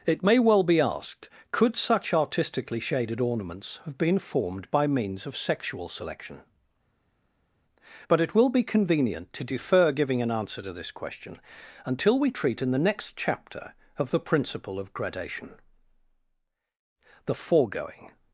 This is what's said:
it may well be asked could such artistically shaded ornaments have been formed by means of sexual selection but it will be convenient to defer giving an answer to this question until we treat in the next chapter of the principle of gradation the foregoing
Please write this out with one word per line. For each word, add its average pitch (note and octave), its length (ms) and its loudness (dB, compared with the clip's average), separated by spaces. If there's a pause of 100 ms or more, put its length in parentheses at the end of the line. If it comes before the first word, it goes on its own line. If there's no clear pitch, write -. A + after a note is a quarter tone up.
it D#3+ 180 0
may G#3+ 160 6
well A3 240 6
be E3 180 6
asked - 480 -2 (220)
could A#3 240 4
such - 360 0
artistically D3 680 0
shaded A2+ 420 -2
ornaments G#2 640 -4
have C#3+ 140 -10
been F3 180 2
formed F#2+ 540 -4
by D3 160 2
means G#2+ 400 -2
of C3+ 100 -10
sexual - 520 -4
selection D#2 520 -12 (1700)
but D#3+ 140 4
it E3 140 -2
will A#3+ 160 6
be B3 120 4
convenient D3 720 0
to C#3 100 -8
defer D3+ 480 4
giving C3 280 0
an A#2 100 0
answer A2 300 -4
to F#2+ 140 -10
this F2 160 -10
question - 500 -12 (460)
until G3+ 320 2
we C#4 120 2
treat A#2 300 -2
in B2+ 100 0
the C3+ 140 0
next - 320 -2
chapter - 580 -6 (220)
of C#3 140 -2
the E3 100 2
principle A2+ 580 -2
of F#2+ 140 -10
gradation F#2 640 -8 (1700)
the - 100 -2
foregoing G2+ 800 -2 (200)